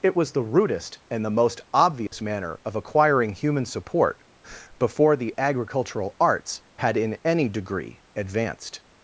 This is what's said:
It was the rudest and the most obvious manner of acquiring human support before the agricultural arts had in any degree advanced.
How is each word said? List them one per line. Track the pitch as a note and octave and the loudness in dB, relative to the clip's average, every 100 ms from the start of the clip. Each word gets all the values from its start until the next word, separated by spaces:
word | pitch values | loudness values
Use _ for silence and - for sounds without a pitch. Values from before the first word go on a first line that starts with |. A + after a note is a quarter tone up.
It | F#3+ | 2
was | F3+ D#3 | 2 0
the | C#3+ | -2
rudest | A2+ C#3 G#3 F2+ - - _ | 2 2 2 -2 -6 -18 _
and | A#2 | -4
the | A2 G#2+ | 0 2
most | A#2+ - - | 2 0 -2
obvious | C3+ F3 C3+ G#2 - | 2 2 2 -8 -6
manner | G#2 G#2 F2 E2 | -6 -4 -6 -8
of | A2+ | -6
acquiring | G#2 - D3+ D3+ C#3 A2 | -6 0 4 4 4 0
human | G2+ D3 D3 A#2+ | -2 -2 -2 -4
support | G#2 - E3+ A#2+ - _ _ - - - - | -8 -4 2 2 0 _ _ -20 -20 -20 -2
before | A#2 - D3+ C#3+ | -2 4 4 4
the | A#2 - | 0 -2
agricultural | C#3 C3+ A2 C3+ A#2+ A2 G2 - | -2 -2 -2 -4 -4 -4 -6 0
arts | E3 F#2 - - _ - | 2 2 -4 -14 _ -4
had | A#2+ A2 | 0 0
in | A2 G#2 E3 | -2 -2 0
any | E3+ B2+ | 0 0
degree | G#2 F#2 F#2+ A1+ A#1 _ - | -2 -4 -6 -6 -16 _ -8
advanced. | F#2+ G2+ A2 - - - _ _ | -4 -2 -2 -6 -14 -16 _ _